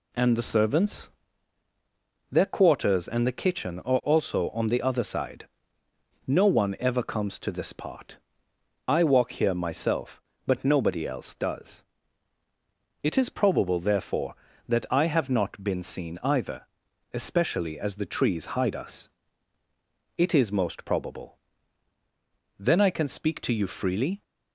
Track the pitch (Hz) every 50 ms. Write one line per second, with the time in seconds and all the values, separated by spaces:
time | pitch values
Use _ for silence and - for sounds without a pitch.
0 | _ _ _ 123 123 123 117 110 113 - - 110 107 107 123 165 202 208 - -
1 | - - _ _ _ _ _ _ _ _ _ _ _ _ _ _ _ _ _ _
2 | _ _ _ _ _ _ 123 151 196 - - - 196 175 143 - - 104 98 90
3 | 87 - - 120 120 123 123 - - - - - - 92 87 90 - 127 127 123
4 | _ 143 151 160 - - - 98 87 - - 117 113 110 117 123 - 131 123 120
5 | 110 - - 82 69 64 65 - - _ _ _ _ _ _ _ _ _ _ _
6 | _ _ _ _ _ - 135 170 202 208 151 117 101 98 98 - - 127 123 127
7 | 113 - - 110 104 101 - - - 107 87 90 85 - - - - 78 65 -
8 | - - - _ _ _ _ _ _ _ _ _ _ _ _ _ _ - 139 165
9 | 175 151 139 127 120 - - - 110 98 90 90 87 85 82 - - 117 101 69
10 | 62 - - - _ _ _ _ _ - 131 - - 135 147 143 110 101 82 85
11 | 78 69 65 65 - - - _ 110 92 80 - - - - - _ _ _ _
12 | _ _ _ _ _ _ _ _ _ _ _ _ _ _ _ _ _ _ _ _
13 | - 151 - 262 254 - _ - - 202 170 123 98 90 90 87 85 104 104 98
14 | - - - 78 69 65 - _ _ _ _ _ _ - 117 117 - - 127 139
15 | 156 170 147 165 139 123 127 117 101 - - - 95 101 92 90 90 - - 95
16 | 85 82 85 87 - 135 147 131 107 - 65 62 - _ _ _ _ _ _ _
17 | _ _ - 120 - - _ 175 170 - - 98 85 80 78 71 98 104 92 101
18 | 101 - - - 143 113 90 80 - - - 123 127 117 78 67 64 - - -
19 | - - _ _ _ _ _ _ _ _ _ _ _ _ _ _ _ _ _ _
20 | _ _ _ - 170 175 - 143 120 98 101 98 90 82 - - - - 98 82
21 | 71 67 67 65 62 - _ _ _ _ _ _ _ _ _ _ _ _ _ _
22 | _ _ _ _ _ _ _ _ _ _ _ - 98 117 160 190 208 190 - -
23 | 151 139 - - - 156 165 - - - 120 107 101 90 - - - 92 92 101
24 | 123 165 196 202 _ _ _ _ _ _